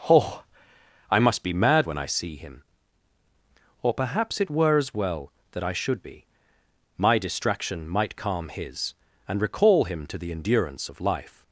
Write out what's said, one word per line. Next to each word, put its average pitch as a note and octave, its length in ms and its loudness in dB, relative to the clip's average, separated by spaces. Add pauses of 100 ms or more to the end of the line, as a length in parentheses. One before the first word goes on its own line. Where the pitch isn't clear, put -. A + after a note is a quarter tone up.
Oh! - 340 6 (680)
I G#2 100 4
must A#2+ 240 2
be F2+ 100 -2
mad B2+ 340 4
when D#2+ 140 -4
I C#2+ 60 -4
see D#2+ 320 -6
him; C2+ 260 -16 (1200)
or A#2+ 100 2
perhaps C#3+ 480 -4
it F#3+ 100 -2
were D#3 260 2
as C#3 160 -2
well F2 400 -4 (200)
that F2+ 100 -4
I F2+ 100 -2
should A2 300 -4
be, - 240 -16 (720)
my A2 200 4
distraction F#2 720 -4
might G2+ 280 -2
calm F2 320 -4
his, - 460 -8 (340)
and G#2 140 0
recall F3 420 4
him E2 240 -4
to E2+ 100 -8
the E2+ 140 -6
endurance E2 580 0
of - 140 -14
life. F2+ 400 -4 (100)